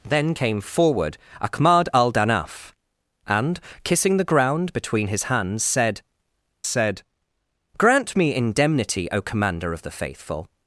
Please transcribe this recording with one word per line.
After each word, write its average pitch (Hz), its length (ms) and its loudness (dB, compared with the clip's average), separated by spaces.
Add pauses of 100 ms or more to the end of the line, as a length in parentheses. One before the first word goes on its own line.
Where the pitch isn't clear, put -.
Then 151 240 0
came 110 300 -2
forward 113 560 0 (240)
Ahmad 170 520 2
al 120 200 2
Danaf, 107 600 -2 (540)
and, 131 320 0 (240)
kissing 190 340 2
the 190 140 -2
ground 151 420 2
between 107 360 -2
his 104 160 -4
hands, 107 400 -2
said 113 360 0 (640)
said," 107 380 -2 (760)
Grant 247 380 2
me 165 180 2
indemnity, 120 760 0
O 101 100 -2
Commander 90 520 -2
of 82 100 -8
the - 80 -10
Faithful 76 580 -8 (180)